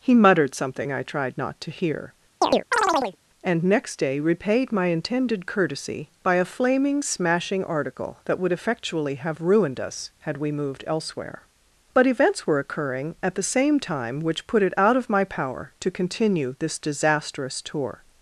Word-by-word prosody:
He 255 - +6
muttered 185 - +7
something 140 0 -4
I 130 - -3
tried 135 -2 -4
not - - -6
to 165 - -8
hear, 165 -2 -4 1.3
and 175 -2 +1
next 210 +7 +2
day 135 +1 -1
repaid 210 - +1
my 185 -3 +2
intended 220 +4 -1
courtesy 155 -5 -3
by 185 -1 +4
a 180 0 +3
flaming 270 +6 +1
smashing 180 -4 0
article 145 -5 -5
that - - -1
would 180 -1 +1
effectually 165 - -2
have 160 +2 -6
ruined 175 - +3
us - - -7
had 150 -2 -6
we 150 +1 -3
moved 145 -2 -5
elsewhere. 160 0 -6 0.5
But 260 -1 +7
events 285 - +3
were 155 -4 +3
occurring 140 +2 -5
at 185 0 -1
the 195 - -3
same 275 +8 +3
time 140 -3 -4
which 165 +2 -2
put 220 -4 +3
it 185 - +2
out 205 +5 +6
of 250 -2 0
my 195 -2 +3
power 130 -9 -6
to 190 - -1
continue 180 - 0
this 160 -1 -3
disastrous 150 -3 -1
tour. - - -6
175 Hz, 165 wpm, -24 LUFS, 150-210 Hz, 1.3 s, muttered